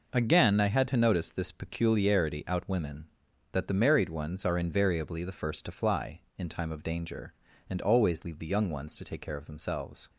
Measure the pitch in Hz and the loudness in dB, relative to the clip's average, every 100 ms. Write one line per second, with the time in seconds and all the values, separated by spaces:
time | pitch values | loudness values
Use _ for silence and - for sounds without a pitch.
0 | _ 123 113 175 120 101 101 120 131 123 | _ -2 4 6 6 4 4 2 2 4
1 | 117 90 - - 90 - - - 113 110 | 4 4 0 -4 -6 -6 -12 0 2 4
2 | 98 101 80 73 - 90 - 92 73 73 | 4 4 2 -2 -2 -4 0 -2 -2 -8
3 | 78 _ _ _ _ 92 92 95 123 151 | -14 _ _ _ _ -4 0 2 4 4
4 | 85 80 76 92 92 87 87 87 98 82 | 2 -2 -4 -2 0 0 0 2 2 2
5 | 76 85 87 - 78 - - - 110 90 | -2 -4 -6 -4 -4 -4 -8 -2 0 0
6 | 53 78 _ - 85 - 82 78 82 85 | -4 -12 _ -8 -6 -4 -4 -4 -4 -4
7 | 85 65 - _ _ _ _ 92 - 123 | -4 -8 -12 _ _ _ _ -2 2 4
8 | 101 82 87 78 80 98 98 73 76 - | 4 0 -6 -8 -2 0 0 -2 -6 -8
9 | 85 80 - 73 73 76 - 78 67 - | -8 -8 -6 -8 -8 -6 -4 -4 -6 -10
10 | - | -14